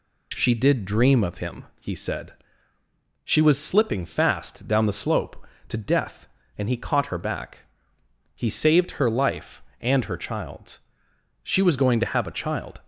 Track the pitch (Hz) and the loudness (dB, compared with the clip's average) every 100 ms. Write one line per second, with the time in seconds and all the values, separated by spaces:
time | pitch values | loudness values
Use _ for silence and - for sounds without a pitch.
0 | _ _ _ - - 117 131 131 98 107 | _ _ _ -2 0 4 4 2 0 4
1 | 127 135 90 - 87 - 143 _ - 90 | 6 6 2 -2 -8 -8 -16 _ -8 -6
2 | - 76 78 - _ _ _ _ _ _ | -4 -6 -8 -20 _ _ _ _ _ _
3 | _ _ - - 151 139 - 202 220 98 | _ _ -2 4 4 4 2 2 2 -4
4 | 85 - 160 90 - - 101 110 110 98 | -4 0 0 0 -6 -12 0 2 2 0
5 | 147 151 92 - - - - 113 104 165 | 0 0 -2 -12 -16 -20 -8 -6 0 -2
6 | - - - _ _ - 104 123 - 147 | -2 -14 -20 _ _ -6 -4 -4 0 -2
7 | 143 87 104 85 - - _ _ _ _ | 0 -6 -4 -6 -8 -16 _ _ _ _
8 | _ _ _ _ 117 - 151 165 175 - | _ _ _ _ -2 2 4 4 0 -2
9 | 127 117 135 80 - - - _ 120 135 | 0 2 0 -2 -12 -20 -20 _ 0 0
10 | 107 87 - 110 78 - - - _ _ | 0 -6 -6 -6 -8 -10 -14 -16 _ _
11 | _ _ _ _ - - 190 131 131 120 | _ _ _ _ -2 2 4 4 4 4
12 | - 127 101 - 151 143 - - | 2 -2 -4 -6 -4 -4 -6 -14